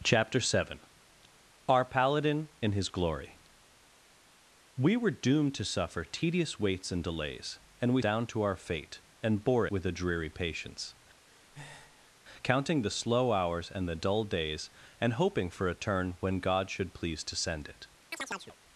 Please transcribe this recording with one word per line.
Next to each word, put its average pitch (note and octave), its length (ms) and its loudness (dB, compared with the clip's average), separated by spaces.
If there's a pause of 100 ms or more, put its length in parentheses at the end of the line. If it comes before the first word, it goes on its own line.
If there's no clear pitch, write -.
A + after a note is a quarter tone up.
Chapter A2+ 360 4
seven D#2+ 400 0 (880)
Our B2+ 160 6
Paladin D3 640 2 (100)
in A2 120 2
His G2 180 -2
Glory D#2+ 500 -2 (1400)
WE E3+ 220 4
WERE A#3 140 2
doomed C#3 440 2
to G#2+ 100 -4
suffer F2 380 -2
tedious E3 560 -2
waits F#2+ 320 0
and F2 120 -2
delays, D2+ 560 -6 (200)
and B2 140 2
we C3 80 4
down A2+ 280 0
to A2 160 -2
our G2+ 120 2
fate - 460 -8 (200)
and G#2+ 220 0
bore A#2+ 280 4
with F#2+ 160 -2
a F2+ 60 0
dreary E2+ 360 -2
patience, - 680 -8 (1500)
counting C#3 400 2
the G2+ 80 0
slow A#2+ 420 2
hours E2+ 400 0
and F#2 160 -2
the E2 80 -2
dull G2+ 280 2
days D#2+ 460 -4 (300)
and A#2 140 2
hoping A2+ 360 2
for - 160 -2
a F2 80 2
turn F#2 460 -2
when F#2+ 200 0
God F#2+ 300 0
should F#2 240 -4
please E2 300 -4
to - 120 -8
send D#2 340 -4
it. - 180 -18 (880)